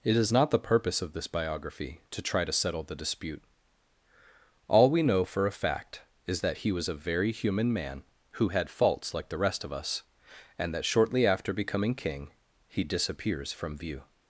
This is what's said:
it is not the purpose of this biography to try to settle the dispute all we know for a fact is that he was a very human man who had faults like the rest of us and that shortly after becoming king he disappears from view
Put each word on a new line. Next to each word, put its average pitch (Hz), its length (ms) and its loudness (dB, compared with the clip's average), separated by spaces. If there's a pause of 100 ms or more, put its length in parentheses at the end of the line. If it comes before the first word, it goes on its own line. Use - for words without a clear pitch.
it 117 140 4
is 110 140 2
not 135 200 4
the 123 80 4
purpose - 440 2
of 82 100 -8
this 82 140 -6
biography 78 720 -6 (100)
to - 120 -8
try 90 220 0
to 80 80 -4
settle 82 300 0
the 80 120 -10
dispute - 480 -8 (1200)
all 120 220 8
we 160 140 4
know 98 220 4
for 98 220 0
a 101 60 0
fact - 500 -6 (240)
is 87 140 -4
that 82 180 -2
he 107 140 0
was 87 160 -2
a 85 60 -4
very 85 380 -2
human 110 400 0
man 69 320 -6 (280)
who 110 160 0
had 87 220 -2
faults - 420 0
like 78 160 -6
the 80 80 -6
rest 92 260 0
of 69 100 -8
us - 300 -6 (560)
and 85 160 -2
that 82 100 -4
shortly 117 420 4
after 98 260 2
becoming 101 420 0
king 71 360 -6 (360)
he - 180 -2
disappears 80 680 -4
from 76 240 -6
view 73 280 -8 (240)